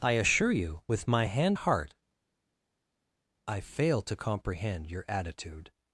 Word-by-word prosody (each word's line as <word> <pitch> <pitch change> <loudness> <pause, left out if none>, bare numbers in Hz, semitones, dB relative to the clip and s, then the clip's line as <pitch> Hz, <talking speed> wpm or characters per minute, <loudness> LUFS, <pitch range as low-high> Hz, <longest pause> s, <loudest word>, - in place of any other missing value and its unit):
I 120 -2 +4
assure 115 - +5
you, 80 - -2
with 115 +1 -1
my 115 -1 +4
hand 150 - +2
heart, 200 - 0 1.5
I 105 -2 -4
fail 150 - +1
to 110 - -5
comprehend 100 -5 -4
your 90 +1 -8
attitude." 85 -5 -7
105 Hz, 130 wpm, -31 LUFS, 90-120 Hz, 1.5 s, assure